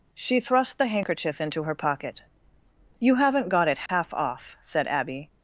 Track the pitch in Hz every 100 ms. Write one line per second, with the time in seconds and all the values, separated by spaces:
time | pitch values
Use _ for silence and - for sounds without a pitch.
0 | _ - - 254 240 254 254 - 254 214
1 | 190 165 160 147 151 160 156 151 151 139
2 | 131 - - _ _ _ _ _ _ _
3 | 240 254 277 269 185 185 160 135 - 180
4 | 165 - 139 123 - - - 156 135 143
5 | 131 135 151 _